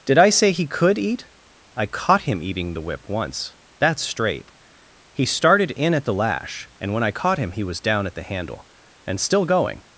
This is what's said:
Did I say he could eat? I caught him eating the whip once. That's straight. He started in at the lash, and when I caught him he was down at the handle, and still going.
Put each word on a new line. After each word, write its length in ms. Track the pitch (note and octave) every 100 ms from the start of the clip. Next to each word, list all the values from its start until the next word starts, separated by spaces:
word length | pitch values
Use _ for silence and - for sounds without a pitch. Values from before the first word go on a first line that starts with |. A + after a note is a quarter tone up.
Did 140 | - C3+
I 120 | G3+
say 220 | G3+ G#3
he 140 | F3+
could 320 | D#3 - E3+ G#3+
eat? 300 | G3+ B3 - - _ _ -
I 100 | -
caught 360 | G#2+ - - D#3
him 200 | - G2
eating 340 | F2+ F#2 F2
the 80 | E2
whip 280 | D#2+ D2+ -
once. 460 | G#2 E2 B1+ - - - _
That's 220 | D#3 D#3+
straight. 480 | - - A2 D2+ - _ - _ _ _ _
He 140 | -
started 460 | C3 - D#3+ G3 F3+
in 220 | A2 D#3+
at 120 | D#3
the 80 | C3+
lash, 560 | G2 A2 D#2 - - - -
and 140 | G2+
when 100 | G#2+
I 80 | A2
caught 260 | - F3+ F3+
him 140 | G2
he 120 | G2+
was 180 | F#2+ E2+
down 260 | A2 G#2+ G2
at 80 |
the 80 | -
handle, 420 | - F#2+ E2 G#1+ - - - -
and 140 | - G2
still 260 | - G3
going. 380 | E3 F#3 A#2+ - -